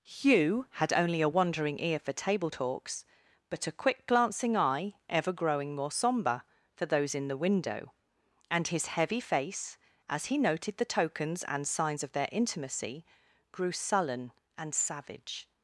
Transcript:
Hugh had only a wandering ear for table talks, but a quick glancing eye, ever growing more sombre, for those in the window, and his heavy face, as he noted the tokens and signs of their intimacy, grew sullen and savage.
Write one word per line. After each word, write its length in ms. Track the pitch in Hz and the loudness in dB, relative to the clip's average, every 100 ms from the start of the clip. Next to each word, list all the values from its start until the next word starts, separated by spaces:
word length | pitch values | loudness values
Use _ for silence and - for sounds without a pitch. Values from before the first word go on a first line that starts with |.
Hugh 600 | - - 277 226 151 226 262 | -16 0 6 6 6 0 -4
had 220 | - 160 | -2 2
only 280 | - 175 165 | 2 2 2
a 80 | 151 | 4
wandering 520 | 175 180 160 151 143 | 4 2 0 -2 -2
ear 200 | 170 156 | -2 -2
for 120 | - | -4
table 380 | 131 - 208 165 | -4 -2 0 -2
talks, 580 | - 127 127 - - - _ _ _ _ | -2 -4 -4 -8 -12 -12 _ _ _ _
but 180 | 175 - | -6 -6
a 40 | |
quick 360 | - 262 - - | 0 -2 -2 2
glancing 500 | 240 240 - 240 220 | 4 4 0 0 2
eye, 380 | 143 135 202 - - | 2 2 -4 -10 -2
ever 220 | 165 185 | 0 0
growing 440 | 175 165 147 143 | 0 0 0 -2
more 160 | 143 143 | -4 -4
sombre, 520 | - 240 254 135 123 - _ _ | 0 2 2 2 0 -4 _ _
for 100 | - | -6
those 300 | 156 151 143 | 0 2 2
in 120 | 143 139 | 0 -2
the 100 | 135 | 0
window, 560 | 175 196 127 107 - _ _ _ _ _ _ | 4 4 2 -4 -8 _ _ _ _ _ _
and 160 | 170 165 | 0 0
his 200 | 170 - | -2 -2
heavy 340 | - 160 226 | 0 2 0
face, 560 | - 151 147 - - - _ _ - | 0 0 0 -8 -12 -14 _ _ -6
as 160 | 151 | -6
he 120 | - 294 | 0 2
noted 400 | 214 160 - - | 2 2 -4 -4
the 80 | |
tokens 580 | 160 - 160 - 156 175 | 0 2 0 0 -4 -4
and 240 | - 143 143 | -4 -4 -4
signs 360 | - 156 147 | 0 0 -2
of 80 | 143 | -4
their 180 | 143 139 | -4 -2
intimacy, 760 | 202 233 170 131 - 107 143 - _ _ _ _ | 0 -2 -2 -6 -6 -8 -10 -14 _ _ _ _
grew 200 | - 180 | -4 -4
sullen 600 | 170 - 202 160 123 123 _ _ - | -2 0 2 2 -2 -6 _ _ -10
and 180 | 156 | -6
savage. 720 | - - 147 - - - - - _ | -2 -2 -4 -10 -14 -10 -12 -12 _